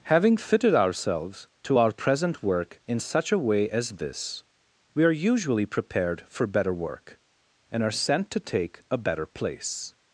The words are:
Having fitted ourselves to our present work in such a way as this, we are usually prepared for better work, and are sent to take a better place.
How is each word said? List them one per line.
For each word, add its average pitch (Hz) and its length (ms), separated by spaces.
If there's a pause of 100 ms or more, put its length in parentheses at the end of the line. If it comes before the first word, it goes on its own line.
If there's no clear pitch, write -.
Having 196 340
fitted 214 380
ourselves 92 720 (160)
to 135 160
our 117 140
present 147 500
work 90 460
in 120 120
such - 320
a 208 60
way 104 320
as 117 220
this, - 520 (500)
we 151 100
are 165 80
usually 156 540
prepared 90 600
for - 200
better 98 260
work, 82 460 (520)
and 117 120
are 110 80
sent 151 400
to - 80
take 92 400 (100)
a 127 80
better 82 280
place. - 680 (200)